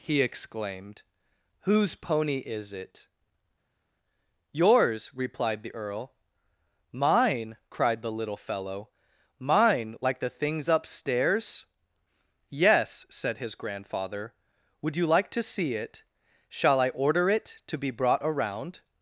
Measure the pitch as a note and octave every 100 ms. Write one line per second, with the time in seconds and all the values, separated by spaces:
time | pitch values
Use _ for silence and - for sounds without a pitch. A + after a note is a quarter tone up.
0 | - D3 B2 - - A2 G#2 F#2+ G2+ G#2
1 | _ _ _ _ _ _ - G#3+ G#3 -
2 | - D#3 D3+ C3+ - A2 G2+ G2 F#2 -
3 | - _ _ _ _ _ _ _ _ _
4 | _ _ _ _ _ C#3+ F3+ A#3+ D3 A2
5 | - B2+ B2+ - A#2 G#2+ G#2+ - G#2 G2+
6 | B2+ _ _ _ _ _ _ _ _ B2
7 | C#3+ F#3+ B3+ B2+ A2 A2+ _ - B2+ A2+
8 | A2+ A2 G#2+ G2+ - G2+ F#2+ G2 A2 _
9 | _ _ _ _ C3 E3+ A3+ C#3+ A2 A2+
10 | B2+ C3+ B2 - D3 D#3 D3+ D#3+ - -
11 | C#3+ B2 C#3+ G#3 - - - _ _ _
12 | _ _ _ _ _ C#3 F#3 F3+ G#2+ -
13 | - - C3 A2 A#2 - A2 G2+ G2 G2+
14 | F#2+ G2+ G#2+ _ _ _ _ _ D3+ D3+
15 | E3 E3 G3+ A#3+ G#3+ - D#3 A2 A2+ -
16 | _ _ _ _ _ - D#3 C3+ B2+ -
17 | C#3 D#3+ F3+ G#3+ - - - D3 C#3 A#2+
18 | B2+ C#3 D3+ D3 G#2+ G2+ D3 - _ _